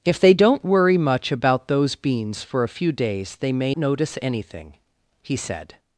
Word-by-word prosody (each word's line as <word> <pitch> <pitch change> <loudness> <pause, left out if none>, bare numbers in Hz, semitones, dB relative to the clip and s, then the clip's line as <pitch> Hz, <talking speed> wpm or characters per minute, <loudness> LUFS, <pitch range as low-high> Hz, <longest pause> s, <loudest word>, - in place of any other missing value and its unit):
"If 175 0 0
they 190 -1 +9
don't 210 +7 +4
worry 185 -1 +4
much 135 -6 0
about 130 -1 +1
those 140 -2 +1
beans 110 -6 -4
for 130 -2 -3
a 115 - -6
few 170 -2 -1
days 105 - -5
they 135 -1 -3
may 130 +1 -2
notice 145 0 -2
anything," 105 - -8 0.5
he - - -4
said. - - -9
135 Hz, 180 wpm, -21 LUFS, 120-165 Hz, 0.5 s, they